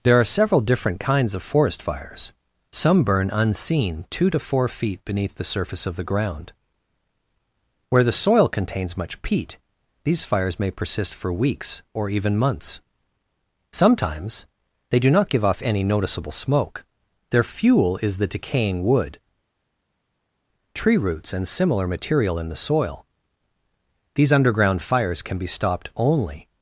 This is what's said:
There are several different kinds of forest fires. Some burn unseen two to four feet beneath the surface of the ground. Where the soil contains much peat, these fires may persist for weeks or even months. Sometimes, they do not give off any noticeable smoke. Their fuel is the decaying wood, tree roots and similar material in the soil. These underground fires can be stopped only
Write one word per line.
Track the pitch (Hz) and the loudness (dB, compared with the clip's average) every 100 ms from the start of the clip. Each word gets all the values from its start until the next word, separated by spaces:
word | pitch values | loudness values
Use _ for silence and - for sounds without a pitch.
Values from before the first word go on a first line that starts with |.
There | 123 120 | 6 4
are | |
several | 117 - 214 165 | 4 2 2 2
different | 107 123 101 87 | 2 0 -2 -4
kinds | - 139 117 | -2 0 0
of | 95 | -4
forest | - 147 143 - | -2 0 0 -2
fires. | - 71 - - - _ _ _ _ | -6 -8 -10 -10 -12 _ _ _ _
Some | - 156 190 | 0 4 4
burn | 107 95 95 | 4 2 0
unseen | 104 110 101 - 160 101 80 - | 0 2 2 2 0 -2 -6 -8
two | - 185 | -2 0
to | 165 | 0
four | - 135 127 | -2 -2 -2
feet | - 113 90 | -2 -6 -6
beneath | - 101 98 | -6 -4 -4
the | - | -4
surface | - 101 90 92 | -4 -2 -4 -2
of | 95 | -4
the | 87 | -4
ground. | 82 98 107 76 - _ _ _ _ _ _ _ _ _ _ _ _ _ _ | -4 -2 -2 -6 -14 _ _ _ _ _ _ _ _ _ _ _ _ _ _
Where | 127 | 2
the | 120 | 4
soil | - 196 233 160 | 2 4 4 4
contains | - 92 95 90 - | 0 -4 -4 -4 -4
much | 82 - | -8 -8
peat, | - 190 82 - _ _ _ _ | -2 -2 -4 -14 _ _ _ _
these | 143 170 | -2 -2
fires | - 101 92 87 | 0 0 0 -2
may | 98 | -4
persist | - 107 - 98 | -4 -4 -2 -4
for | - 92 | -4 -6
weeks | 90 135 - - - _ | -2 -2 -2 -6 -6 _
or | 110 101 | -6 -4
even | 101 104 104 | -2 0 0
months. | 135 120 - - _ _ _ _ _ _ _ _ _ | 0 -2 -6 -6 _ _ _ _ _ _ _ _ _
Sometimes, | - 196 247 82 76 98 - - _ _ _ _ | 2 4 4 -2 -6 -6 -8 -10 _ _ _ _
they | 127 | 2
do | 131 | 4
not | 170 196 | 2 2
give | 123 | 0
off | 101 92 | 0 0
any | 127 104 | -2 0
noticeable | 98 104 98 - 78 | 2 0 0 -4 -4
smoke. | - - 143 107 - _ _ _ _ _ | -4 0 0 -2 -10 _ _ _ _ _
Their | 123 | 0
fuel | 117 - 233 240 90 92 | 0 0 4 4 4 0
is | 107 95 | -2 -2
the | 101 | -2
decaying | 101 - 131 104 90 95 | -4 -4 -2 0 0 0
wood, | 131 71 - _ _ _ _ _ _ _ _ _ _ _ _ _ _ _ | 0 0 -10 _ _ _ _ _ _ _ _ _ _ _ _ _ _ _
tree | - 220 226 | -2 2 2
roots | 98 78 - | 0 -4 -4
and | 92 92 | -4 0
similar | - 185 107 92 | 2 2 2 0
material | 87 - 151 101 85 | -2 0 0 0 -2
in | 82 | -4
the | 78 | -4
soil. | - 151 98 71 _ _ _ _ _ _ _ _ _ _ _ - | 0 0 -2 -8 _ _ _ _ _ _ _ _ _ _ _ 0
These | 143 | 4
underground | 143 127 107 101 92 | 4 4 4 2 2
fires | - 127 98 87 | -2 -2 0 -4
can | - 92 | -6 -6
be | 90 | -4
stopped | - 98 90 - - | -2 -2 -2 -8 -2
only | 120 160 90 73 - _ | 0 0 -2 -8 -18 _